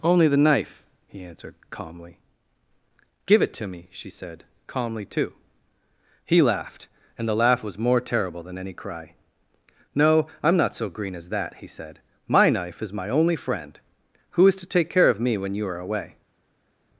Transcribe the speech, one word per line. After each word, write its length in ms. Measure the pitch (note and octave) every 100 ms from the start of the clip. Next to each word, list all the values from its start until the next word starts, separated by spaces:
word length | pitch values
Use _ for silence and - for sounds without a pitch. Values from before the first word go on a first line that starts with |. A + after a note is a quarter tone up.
"Only 240 | E3 F3+ D#3+
the 100 | C#3
knife," 460 | D3+ B2+ D#2+ - _ _
he 180 | _ G2+
answered 300 | F2+ E2 E2+ D2+ _
calmly. 480 | - E2+ F2 E2+ E2+ _ _ _ _ _ _ _ _ _ _ -
"Give 160 | G#3
it 100 | D#3+
to 140 | - G2+
me," 200 | F2 E2+
she 180 | - G2+
said, 380 | - F2+ E2 - _ -
calmly 380 | C3 A#2+ A2+
too. 300 | G2+ - G#2+ _ _ _ _ _ _ _ _ _
He 160 | - F3
laughed, 480 | C3 G2 - - - _ _ -
and 100 | A2+
the 80 | A2
laugh 260 | A#2 B2
was 160 | G#2+ G2
more 220 | A#2+ B2
terrible 420 | B2 A#2 F#2 E2+
than 140 | E2+ F2+
any 160 | F#2+
cry. 400 | F2 G2+ E2+ D#2+ _ _ _ _ _ _ _ _
"No; 340 | C#3+ D3+ D#3+ D3 -
I'm 140 | D#3 F3+
not 180 | A2+
so 140 | - G#2+
green 260 | F2 G2
as 140 | F#2 F2
that," 280 | G#2 F2 -
he 100 | G2
said. 340 | - D#2 D2+ _ _ -
"My 200 | D3+ G3+
knife 340 | G#2+ F2 -
is 120 | G2+
my 160 | G2+ F#2+
only 260 | C3+ E3 E3
friend! 420 | - G2 D2 - _ _ _ _ _
Who 180 | - F#3+
is 80 | -
to 100 | -
take 220 | F3+ D#3+
care 220 | F#3 D#3
of 100 | G#2
me 160 | B2 G#2+
when 180 | F#2+
you 140 | G2+ G2+
are 100 | F2
away? 380 | F#2 G#2 E2 _ _ _ _ _ _ _ _